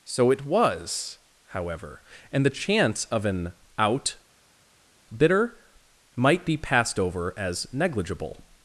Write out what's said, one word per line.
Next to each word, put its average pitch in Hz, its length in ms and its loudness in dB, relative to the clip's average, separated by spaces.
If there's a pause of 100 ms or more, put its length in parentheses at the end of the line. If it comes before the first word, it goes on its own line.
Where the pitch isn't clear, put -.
So 127 280 4
it 139 140 0
was, 139 720 -2 (300)
however; 82 540 -8 (280)
and 139 140 2
the 139 40 6
chance 160 560 0
of 113 180 -2
an 90 300 -2 (240)
"out" 110 380 0 (1000)
bidder 185 420 2 (560)
might 143 320 2
be 151 120 0
passed 120 420 0
over 90 360 -2
as 90 380 -4
negligible. 110 720 -4 (180)